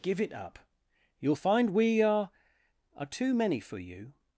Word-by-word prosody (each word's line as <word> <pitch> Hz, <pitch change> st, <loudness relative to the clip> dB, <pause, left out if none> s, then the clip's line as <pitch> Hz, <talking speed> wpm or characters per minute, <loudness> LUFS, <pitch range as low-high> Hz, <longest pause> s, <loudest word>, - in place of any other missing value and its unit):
"Give 195 Hz, +3 st, -3 dB
it 215 Hz, -, -3 dB
up. -, -, -13 dB, 0.6 s
You'll 145 Hz, +2 st, +1 dB
find 210 Hz, +8 st, +2 dB
we 220 Hz, +2 st, +3 dB
are 210 Hz, -3 st, +2 dB, 0.6 s
are 145 Hz, -, -8 dB
too 255 Hz, -, -3 dB
many 225 Hz, -5 st, +1 dB
for 105 Hz, -, -13 dB
you." 90 Hz, +8 st, -15 dB
205 Hz, 165 wpm, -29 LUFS, 145-220 Hz, 0.6 s, we